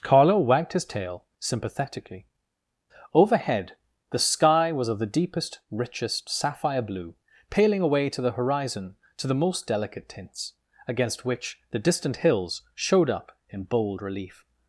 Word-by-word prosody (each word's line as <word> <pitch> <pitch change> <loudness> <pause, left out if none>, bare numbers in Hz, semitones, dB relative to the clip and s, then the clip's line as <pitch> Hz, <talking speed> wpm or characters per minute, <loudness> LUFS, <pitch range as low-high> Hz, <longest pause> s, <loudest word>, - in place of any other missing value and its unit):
Carlo 145 +10 +7
wagged 170 -2 +3
his 180 -2 0
tail 90 -3 -8
sympathetically. - - -6 0.9
Overhead - - +4 0.3
the - - -2
sky 160 +1 +5
was 130 -6 -2
of 110 -3 -2
the 115 - -1
deepest, 165 - -3
richest 120 +1 -4
sapphire 145 -2 -1
blue, 95 -6 -9 0.4
paling 205 -1 +4
away 145 -4 +2
to 135 - -6
the 125 -1 0
horizon 125 -7 -3 0.2
to - - -4
the 135 - +1
most 180 +6 0
delicate 105 -1 -4
tints, - - -10 0.3
against 125 -1 -2
which 125 -1 -4
the 120 - -3
distant 165 -1 0
hills 95 - +1
showed - - +4
up - - -5
in 100 -2 -9
bold 100 -2 -2
relief. 95 -2 -9
125 Hz, 145 wpm, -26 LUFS, 105-160 Hz, 0.9 s, Carlo